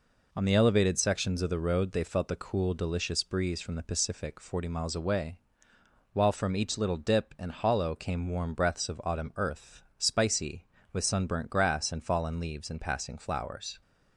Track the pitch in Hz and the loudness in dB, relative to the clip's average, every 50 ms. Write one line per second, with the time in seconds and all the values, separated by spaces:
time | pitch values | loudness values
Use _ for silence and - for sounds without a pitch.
0 | _ _ _ _ _ _ _ - 98 95 98 104 113 117 101 104 98 95 90 - | _ _ _ _ _ _ _ 0 2 6 6 8 8 8 8 6 6 6 4 2
1 | - 107 95 - - 95 90 87 90 85 87 82 80 85 87 90 98 92 - 90 | 2 0 0 0 0 -2 0 0 0 0 0 0 2 2 2 2 2 0 0 -2
2 | 82 - - 92 87 - 90 - - - - 98 92 92 90 82 92 82 85 90 | -4 0 0 -2 0 0 -6 -8 -6 -4 0 0 2 0 0 0 -2 -2 0 -2
3 | - - 85 - - _ - 92 92 90 85 80 - - 85 78 - - 87 - | -2 -2 -2 -4 -4 _ -2 0 0 0 -2 -4 -6 -6 -6 -6 -4 -4 -2 -2
4 | - - - - - 78 - - - - - 90 87 85 85 82 82 85 78 82 | -2 -2 -4 -8 -8 -10 -10 -12 -12 -6 -2 -2 -2 0 0 -2 -2 -2 -4 -2
5 | 80 92 101 98 78 80 90 - _ _ _ _ _ _ _ _ _ _ _ _ | 0 0 0 0 0 -4 -10 -14 _ _ _ _ _ _ _ _ _ _ _ _
6 | _ _ _ 101 101 104 - - - 95 95 98 107 - - 107 107 95 90 80 | _ _ _ 2 4 4 2 2 0 0 0 0 0 -2 -2 -2 0 0 0 -2
7 | 76 - 110 110 - _ - - 92 87 80 - - 110 120 107 87 80 80 _ | 2 4 2 2 2 _ -12 -10 -8 -8 -6 0 2 2 2 2 2 0 -2 _
8 | - - 90 87 87 87 87 87 85 82 80 - 87 87 82 - - - 80 76 | -4 -4 -2 -2 -2 -2 -2 -2 -2 -4 0 2 2 2 2 0 -6 -6 -6 -6
9 | - 85 85 80 80 78 - - 101 80 73 - - - - - _ _ _ _ | -4 -4 -2 -2 -4 -6 -4 -2 -2 -2 -2 -6 -14 -20 -20 -20 _ _ _ _
10 | - - - - 113 107 - - 80 73 73 87 _ _ _ _ _ _ - 95 | -4 0 2 2 2 2 0 -2 -4 -6 -8 -12 _ _ _ _ _ _ -4 -2
11 | - - - 95 92 82 90 82 78 - - 95 95 90 78 76 - - 85 80 | -2 0 0 0 0 0 -2 -4 -4 0 2 2 4 4 2 0 -2 -4 -6 -6
12 | - - 90 85 82 80 80 85 85 82 76 73 - - 80 - - 80 69 67 | -2 0 0 0 0 -2 -4 -4 -4 -4 -6 -8 -8 -8 -8 -6 -4 -4 -4 -4
13 | - - - 73 - - - 69 60 - - - - - - - _ _ _ _ | -6 -10 -10 -10 -6 -4 -4 -4 -4 -8 -10 -12 -12 -14 -14 -14 _ _ _ _
14 | _ _ _ | _ _ _